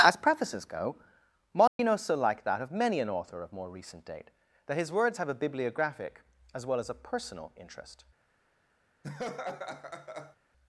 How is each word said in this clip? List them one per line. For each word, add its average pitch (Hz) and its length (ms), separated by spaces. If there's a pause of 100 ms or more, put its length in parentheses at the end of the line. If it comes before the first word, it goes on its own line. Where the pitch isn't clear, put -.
As 175 120
prefaces 294 500
go, 85 300 (600)
Mondino's 220 460
so 165 140
like 117 280
that 101 180
of 131 100
many 208 280
an 113 100
author 87 340
of 85 100
more 92 160
recent 90 340
date - 280 (340)
that 143 120
his 165 140
words 226 280
have 170 100
a 139 80
bibliographic, 139 840 (340)
as 123 100
well 131 140
as 113 100
a 120 40
personal, 90 640
interest. - 480 (2750)